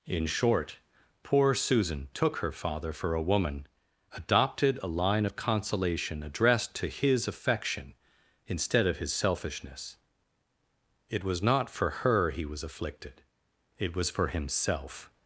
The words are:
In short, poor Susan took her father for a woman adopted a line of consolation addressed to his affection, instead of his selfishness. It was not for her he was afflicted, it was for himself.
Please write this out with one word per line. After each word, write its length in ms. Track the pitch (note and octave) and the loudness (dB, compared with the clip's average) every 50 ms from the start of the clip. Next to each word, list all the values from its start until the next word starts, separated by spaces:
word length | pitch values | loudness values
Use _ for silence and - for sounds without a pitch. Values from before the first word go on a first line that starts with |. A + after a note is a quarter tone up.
| _ | _
In 200 | - - E2 D#2+ | -2 -2 -2 0
short, 520 | D#2+ - - - A#2+ A2+ F2 D2+ - - - _ _ _ _ _ _ _ _ | -2 0 0 2 2 2 2 0 -4 -12 -18 _ _ _ _ _ _ _ _
poor 320 | _ - C#3+ C#3 C#3 C#3 B2+ | _ 2 4 6 6 6 4
Susan 540 | - - - C3 A#2 G2 D#2+ D#2 C#2+ C#2 - _ | 2 2 2 4 4 4 2 -2 -6 -6 -10 _
took 240 | - D#3 D#3 D#3+ | 0 0 0 2
her 140 | - - D#2+ | 0 -4 -4
father 400 | - - - E2+ D2+ D#2 D2 D#2+ | -4 -4 -4 -4 -4 -2 -4 -6
for 220 | D#2 - - E2+ E2 | -4 -2 -2 0 0
a 80 | D#2+ | 0
woman 460 | D#2+ E2+ G2+ G#2 F2+ D2+ C#2+ C#2+ C#2 - _ _ _ _ _ _ _ _ - | 2 2 2 4 2 0 -2 -6 -10 -14 _ _ _ _ _ _ _ _ -14
adopted 640 | - D#2 - G2+ G#2+ B2+ C3+ - - D3 C3+ C3 - - | -12 0 4 6 6 6 4 2 2 2 2 2 0 -4
a 40 | |
line 380 | F2+ E2 E2+ F2 F#2+ G#2 G#2+ G#2+ | -2 0 2 2 4 4 4 2
of 120 | G2+ - | 0 -2
consolation 880 | - - - A2 G#2 - - - F#2+ F#2 F2 E2+ D#2+ - - D#2+ D2+ D2 | -2 0 0 0 0 0 -2 -2 0 0 0 0 -2 -4 -4 -6 -6 -6
addressed 520 | D2+ D2 - A2+ A#2+ B2 A#2 - - _ | -8 0 4 6 6 6 4 0 -6 _
to 120 | - - | -6 -6
his 400 | D2+ - - - C#3 C3 A#2+ A2+ | -6 -2 0 2 2 2 2 0
affection, 680 | G#2 - - - - A#2 A2 - - - - C#2 C2+ - _ _ _ _ _ _ _ _ _ _ | -4 -6 -2 0 0 0 0 -2 -6 -6 -6 -8 -12 -18 _ _ _ _ _ _ _ _ _ _
instead 400 | - F#2 D#2+ - - - A#2+ G2+ | -6 -4 -4 -2 2 2 4 4
of 100 | F#2 D#2+ | 4 0
his 160 | - E2 - - | 0 -4 -6 -4
selfishness. 840 | - - G2 F2 - - D#2 - - - C#2 C#2 - - - - _ _ _ _ _ _ _ _ _ _ _ _ _ _ _ _ _ _ _ _ _ _ _ | 0 0 0 0 0 -4 -8 -8 -8 -12 -14 -14 -14 -14 -16 -16 _ _ _ _ _ _ _ _ _ _ _ _ _ _ _ _ _ _ _ _ _ _ _
It 140 | A2+ G2+ F#2 | -6 -4 -2
was 200 | G2 F2+ E2+ F#2+ | -2 -2 0 2
not 260 | A2+ C3 C#3 A#2+ - | 2 2 2 -2 -4
for 200 | - - F#2 D#2+ | -2 -2 -2 -2
her 420 | - - - B2+ A#2 G#2 F2+ D#2+ | -2 0 2 2 4 4 2 2
he 140 | C2+ D2 D#2+ | 0 -4 -6
was 180 | D2 D2+ D2 - | -6 -6 -8 -10
afflicted, 600 | D#2 - - F2 D#2 - _ - - - - _ _ _ _ _ _ _ _ _ _ _ | -10 -8 -6 -8 -8 -8 _ -16 -16 -18 -18 _ _ _ _ _ _ _ _ _ _ _
it 200 | _ G#2+ E2+ E2 | _ -6 -4 -2
was 120 | F#2 F2 - | -2 -4 -2
for 200 | - - F2+ D#2 | 0 -2 -2 0
himself. 840 | - E2+ C#2+ D2 - - - - E2+ D2 C#2 D2 - - - - _ _ _ | 0 -4 -4 -4 -4 -4 -2 -2 -2 -2 -4 -12 -14 -16 -18 -20 _ _ _